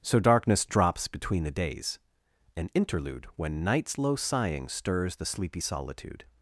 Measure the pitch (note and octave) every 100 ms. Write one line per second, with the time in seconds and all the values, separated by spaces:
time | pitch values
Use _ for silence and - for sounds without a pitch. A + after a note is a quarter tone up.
0 | - A#2+ A2 A#2 A2+ G2+ - G#2+ F2 -
1 | - - - F#2 D2+ C#2 E2 - - -
2 | _ _ _ _ _ - D#2+ - G3+ E2
3 | C#2+ B1+ - - D#2 D#2 F2+ C3+ - -
4 | C#3 C#3 - C3+ G2+ D2 C2 - - F#2
5 | F2+ - E2+ - F2+ F2 - D2 C2+ -
6 | - - - _